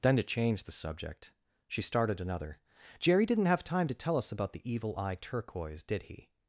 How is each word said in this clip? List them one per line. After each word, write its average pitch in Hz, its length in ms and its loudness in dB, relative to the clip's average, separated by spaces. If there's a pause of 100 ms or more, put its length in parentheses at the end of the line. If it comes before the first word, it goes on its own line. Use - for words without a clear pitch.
Then 131 160 6
to 107 60 2
change 113 400 0
the - 80 -12
subject, 80 600 -8 (360)
she - 160 -4
started 107 360 0
another. 87 400 -6 (400)
"Jerry 185 260 6
didn't 208 260 4
have 175 100 4
time 180 260 0
to 135 60 -2
tell 165 220 0
us - 160 0
about 101 220 -4
the - 200 -6
Evil 110 240 -4
Eye 98 180 -2
Turquoise, 85 680 -8
did 101 200 -4
he?" - 260 -18 (200)